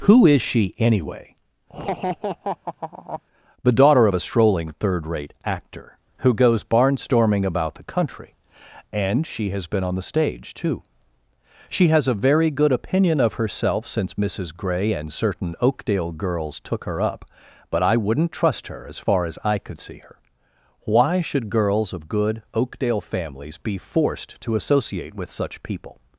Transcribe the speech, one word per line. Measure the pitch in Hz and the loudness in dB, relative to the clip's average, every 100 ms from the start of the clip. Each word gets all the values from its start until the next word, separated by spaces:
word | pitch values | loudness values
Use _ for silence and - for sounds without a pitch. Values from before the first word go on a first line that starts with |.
Who | - 247 | 8 8
is | 180 143 | 8 6
she, | - 117 98 - | 2 0 0 0
anyway? | 113 107 78 - - _ _ _ _ - - - - - 208 175 202 180 - - 160 180 170 156 _ _ _ _ | 2 2 -2 -12 -18 _ _ _ _ -10 -8 -4 -4 -4 -8 -6 -8 -8 -10 -12 -14 -14 -14 -14 _ _ _ _
The | 123 | 2
daughter | 113 143 135 110 | 6 6 8 4
of | |
a | 90 | 2
strolling | - 117 110 92 80 - | -2 2 4 4 -2 -4
third | 101 90 78 | -2 -2 -4
rate | 80 73 _ | -8 -8 _
actor, | 110 92 _ - - _ _ _ | -6 -6 _ -18 -18 _ _ _
who | 127 | 0
goes | 113 123 117 | 4 4 4
barnstorming | - 113 135 139 - 117 113 101 | 2 2 2 0 0 2 4 2
about | 98 85 80 | 0 -2 -4
the | - | -6
country, | - - 160 - - _ _ _ - - _ | -6 -4 -4 -6 -20 _ _ _ -20 -20 _
and | 104 95 113 160 | -4 0 -2 -4
she | - 104 | -4 -4
has | 98 90 | -4 -4
been | 98 | -2
on | 92 92 | -2 -4
the | |
stage, | - 156 139 - - | -4 -2 -2 -4 -16
too. | - 170 117 _ _ _ _ _ _ _ _ - | -6 -4 -4 _ _ _ _ _ _ _ _ -12
She | - 170 | 2 4
has | 160 131 | 4 2
a | |
very | 107 131 156 165 | 2 2 4 2
good | 143 147 | 2 2
opinion | 127 - 190 185 156 | 2 0 2 2 4
of | 117 | 2
herself | - 110 - 104 98 - | 0 -4 0 0 -2 -4
since | - 95 - | -4 -4 -2
Missus | 101 - 87 | -4 -4 -8
Gray | 82 95 90 104 | -6 -4 0 0
and | 87 78 | -2 -6
certain | - 110 - 85 - | -2 -4 -2 -6 0
Oakdale | 127 - - 98 85 | 0 0 -2 -2 -2
girls | 80 92 85 78 - | -4 -4 -4 -6 -10
took | - - - | -8 -8 -6
her | 85 | -4
up, | 95 - - _ - - _ | -4 -4 -18 _ -20 -20 _
but | 82 | 0
I | 92 117 | 2 2
wouldn't | 101 117 170 | 0 0 -2
trust | - 160 - - | 0 -2 -2 -10
her | 73 - | -14 -14
as | - | -6
far | - 95 85 | 0 0 0
as | - | -4
I | 107 104 | -2 -2
could | - 82 | -4 -12
see | - - | -12 -12
her. | - - _ _ _ _ _ _ - | -20 -20 _ _ _ _ _ _ 0
Why | 110 139 185 | 2 4 0
should | 165 147 110 | 0 -2 0
girls | 113 104 104 107 | 0 2 0 -2
of | 90 80 | -6 -4
good | 107 104 113 _ | 0 0 -2 _
Oakdale | 113 123 - 123 110 | -2 -2 -2 -2 -2
families | - 98 80 67 73 - | -4 -6 -6 -10 -14 -8
be | 107 98 | -6 -6
forced | - 165 147 73 - - | -2 0 0 -2 -12 -10
to | - 107 | -4 -4
associate | - 143 - 95 76 | 2 0 0 -8 -8
with | 95 90 | -10 -10
such | - 92 - | -6 -8 -8
people? | - 90 - - _ | -8 -8 -8 -20 _